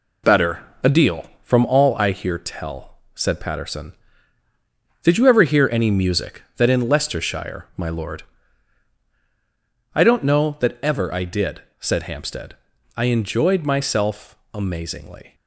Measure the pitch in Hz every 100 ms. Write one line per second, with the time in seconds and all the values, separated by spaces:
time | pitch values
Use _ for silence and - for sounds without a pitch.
0 | _ _ - 101 85 82 - _ 135 143
1 | 123 80 - _ _ 120 117 131 139 110
2 | 101 92 92 85 - - 76 67 - -
3 | _ - - 85 - 76 73 73 78 -
4 | _ _ _ _ _ _ _ _ _ _
5 | - 175 262 226 156 147 135 117 113 98
6 | 92 87 - - _ - 120 127 120 147
7 | - 82 - - - - - - 82 82
8 | 80 82 - _ _ _ _ _ _ _
9 | _ _ _ _ _ _ _ _ _ -
10 | 190 240 139 147 151 147 120 - 147 151
11 | 90 92 90 101 87 - _ _ - 90
12 | - 71 - 64 55 - _ _ _ -
13 | 123 117 101 113 160 190 147 139 139 110
14 | 104 107 - _ _ 107 98 85 82 -
15 | 92 92 - _